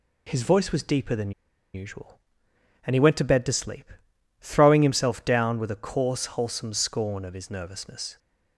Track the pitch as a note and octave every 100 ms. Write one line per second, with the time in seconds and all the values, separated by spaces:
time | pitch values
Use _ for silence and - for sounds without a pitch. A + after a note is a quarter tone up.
0 | _ _ - C3 A#2+ F#3+ F#3 D#3 - C#3+
1 | - A#2 G2+ - _ _ _ F#2+ G2 -
2 | - - _ _ _ _ _ _ - C3
3 | D3+ - C3+ C3+ B2+ A#2+ - - - -
4 | _ _ _ _ - - D3 D3+ D3 -
5 | B2+ A2+ - A#2+ A#2 A#2 G#2+ G#2 - C#3
6 | B2+ B2+ - - A#2+ - A#2 G#2 - A#2+
7 | G#2+ G2 F#2 F#2 - G2 F2 F#2+ - -
8 | - - _ _ _